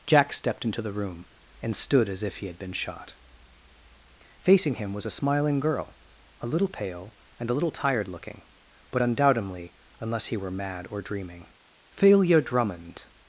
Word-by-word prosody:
Jack 145 -3 +6
stepped - - 0
into 115 0 -2
the 110 -2 -6
room 95 -4 -6 0.4
and 110 -1 -3
stood 120 0 +4
as 95 +2 -4
if 100 -2 -4
he 100 - -7
had 90 -1 -13
been 95 -1 -9
shot. - - -6 1.2
Facing 180 -8 +5
him 100 -3 -6
was 105 0 -5
a - - -3
smiling 145 0 +2
girl, 155 +3 -2 0.5
a - - -6
little 165 +9 +1
pale 95 - -9 0.3
and 120 0 -5
a - - +2
little 160 +5 0
tired 130 -10 0
looking, 90 -2 -12 0.5
but 125 - +1
undoubtedly, 115 -9 +1 0.3
unless 115 0 -1
he 115 - -3
were 95 -2 -6
mad 95 -2 -6
or 105 -1 -6
dreaming, 90 -4 -9 0.4
Thalia 195 -4 +7
Drummond! 100 - -3
110 Hz, 165 wpm, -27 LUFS, 95-140 Hz, 1.2 s, Thalia